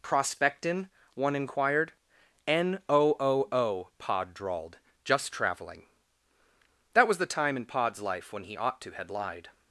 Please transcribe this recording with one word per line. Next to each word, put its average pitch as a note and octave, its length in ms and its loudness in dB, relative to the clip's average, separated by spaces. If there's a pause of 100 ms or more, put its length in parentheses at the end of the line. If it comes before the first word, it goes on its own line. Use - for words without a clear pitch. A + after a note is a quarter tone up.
"Prospectin'?" E3 880 0 (260)
one C#3 200 0
inquired. C#3+ 580 0 (540)
"N F3 420 0
o D3 300 6
o C3+ 320 2
o," G#2+ 460 0
Pod F#2 360 -2
drawled; F2 460 -6 (240)
"just - 280 2
traveling." F2+ 540 -4 (1080)
That A#3+ 140 8
was F#3+ 120 2
the F3+ 60 2
time D3 300 0
in A#2+ 100 -4
Pod's A#2 360 -2
life F#2 320 -4
when G2+ 100 -8
he G2+ 140 -12
ought B2 240 -2
to F#2 100 -12
had F2+ 180 -10
lied. F#2+ 400 -8 (200)